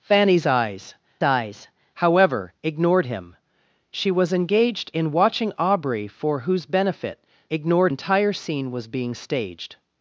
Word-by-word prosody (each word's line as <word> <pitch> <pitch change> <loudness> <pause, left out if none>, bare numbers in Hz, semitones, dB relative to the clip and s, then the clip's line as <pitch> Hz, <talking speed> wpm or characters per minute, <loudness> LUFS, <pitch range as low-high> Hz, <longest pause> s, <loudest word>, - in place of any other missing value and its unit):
Fanny's 200 -5 +4
eyes 115 -8 -1 0.3
eyes, 120 -6 0 0.3
however, 170 - +3
ignored 170 +3 +2
him. 95 -8 -9 0.6
She 195 - -1
was 185 -1 +1
engaged 205 +5 +1
in 160 -1 -1
watching 210 +5 +2
Aubrey 140 - 0
for 145 +7 -3
whose 185 +2 -2
benefit 190 -1 -2 0.3
ignored 170 +2 +2
entire 195 +8 +1
scene 140 -8 -5
was 120 -3 -8
being 120 0 -5
staged. 90 -7 -7
165 Hz, 125 wpm, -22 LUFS, 125-185 Hz, 0.6 s, Fanny's